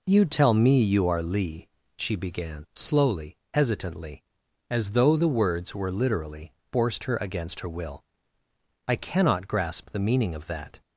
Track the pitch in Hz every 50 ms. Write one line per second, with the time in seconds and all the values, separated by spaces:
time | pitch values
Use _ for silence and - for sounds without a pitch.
0 | _ - 196 208 202 156 - - 147 123 110 110 113 131 139 131 113 101 98 101
1 | 92 87 85 85 82 85 92 104 95 82 80 80 - _ _ _ _ _ _ -
2 | - - 110 87 92 90 - - 85 82 78 73 73 _ _ - - - 151 147
3 | 143 131 101 80 76 78 - _ _ _ - 147 147 120 107 - - 90 82 87
4 | 82 78 71 - _ _ _ _ _ _ _ _ _ _ 123 120 107 101 101 123
5 | 123 147 160 151 170 165 135 113 104 92 85 87 90 - - 101 95 92 92 101
6 | 123 127 110 85 76 76 76 76 78 - _ _ _ _ - 127 117 120 - -
7 | - - 123 - 101 95 92 87 82 85 - - - 87 82 85 85 76 71 -
8 | _ _ _ _ _ _ _ _ _ _ _ _ _ _ _ _ _ - 123 -
9 | - - - 180 196 151 98 90 95 - - 101 87 82 - - - - - 101
10 | 98 107 123 131 117 90 80 78 78 - 82 76 73 - - - _ _ _